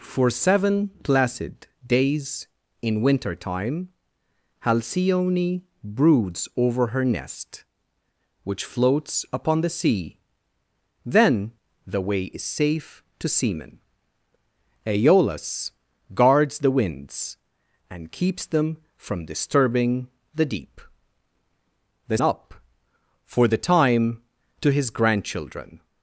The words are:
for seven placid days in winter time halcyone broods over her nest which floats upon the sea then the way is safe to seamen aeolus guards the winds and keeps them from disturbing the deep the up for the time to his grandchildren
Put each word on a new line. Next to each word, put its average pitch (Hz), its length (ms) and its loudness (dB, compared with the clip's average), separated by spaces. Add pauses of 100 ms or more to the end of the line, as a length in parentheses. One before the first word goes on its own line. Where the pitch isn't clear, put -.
for 127 280 0
seven 202 600 0 (140)
placid 127 640 -2 (200)
days 139 600 -2 (340)
in 110 200 -2
winter 131 320 0
time 107 560 -6 (760)
halcyone 180 960 0 (240)
broods 110 720 2
over 123 300 2
her 127 180 -2
nest - 580 -6 (800)
which 98 220 -6
floats 131 680 0
upon 156 300 0
the 170 80 0
sea 104 480 -2 (880)
then 127 480 2 (340)
the 98 140 -2
way 95 220 -2
is - 200 -10
safe - 600 -4 (160)
to 160 100 -4
seamen 82 500 -4 (1040)
aeolus 110 880 2 (420)
guards 135 460 4
the 135 120 2
winds 82 680 -4 (520)
and 85 220 -14
keeps 185 340 -4
them 156 340 -2 (180)
from 87 280 -6
disturbing 123 840 0 (260)
the 151 120 0
deep 90 340 -10 (1300)
the 110 120 2
up - 320 -2 (720)
for 120 220 2
the 110 100 2
time 120 640 2 (400)
to 143 100 4
his 135 200 -2
grandchildren 92 920 -2 (180)